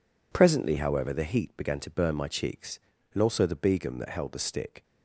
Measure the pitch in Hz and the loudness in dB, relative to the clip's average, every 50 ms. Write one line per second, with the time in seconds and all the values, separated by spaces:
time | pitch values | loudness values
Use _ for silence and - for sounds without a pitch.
0 | _ _ _ _ _ _ - - 185 180 156 135 - - 78 71 73 71 71 69 | _ _ _ _ _ _ 6 6 6 6 6 2 0 0 -2 0 0 0 0 0
1 | 65 65 69 71 78 78 104 120 85 - _ - 76 - 73 71 - 78 - - | -2 -2 -2 -4 -4 0 -2 -2 -2 -4 _ -8 -4 -4 -4 -4 -6 -6 -2 0
2 | 87 82 76 73 71 71 - - - 67 - _ - - - - _ _ _ _ | 0 0 0 -2 -4 -6 -6 -4 -4 -6 -6 _ -14 -16 -16 -16 _ _ _ _
3 | _ _ _ 98 107 113 - - 98 82 80 71 - 98 95 87 - 69 64 62 | _ _ _ 2 2 2 4 2 2 2 2 0 2 2 2 2 -2 -6 -6 -6
4 | 57 - - 90 73 65 - 65 - - - - - - _ - _ _ _ _ | -8 -6 -6 -6 -6 -6 -6 -8 -8 -6 -6 -6 -8 -8 _ -20 _ _ _ _